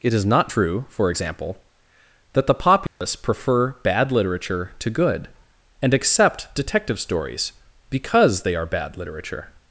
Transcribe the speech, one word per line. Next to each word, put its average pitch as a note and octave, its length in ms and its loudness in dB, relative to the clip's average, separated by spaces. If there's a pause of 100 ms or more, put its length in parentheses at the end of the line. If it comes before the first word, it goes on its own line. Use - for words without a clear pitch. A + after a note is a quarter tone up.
It A#2+ 120 0
is G#2 120 2
not B2 260 2
true, G2 400 0
for F#2+ 220 0
example, E2 540 -6 (680)
that C3+ 140 2
the C3+ 80 4
populace - 600 0
prefer B2 560 0 (100)
bad A2+ 280 2
literature F#2 680 0
to A#2 120 -4
good, A2+ 380 -2 (520)
and C3 140 4
accept - 600 2
detective C#3+ 460 -2
stories D2+ 520 -4 (360)
because C3+ 540 2
they F2+ 120 0
are E2 120 -4
bad E2 300 -6
literature. D#2+ 600 -12 (140)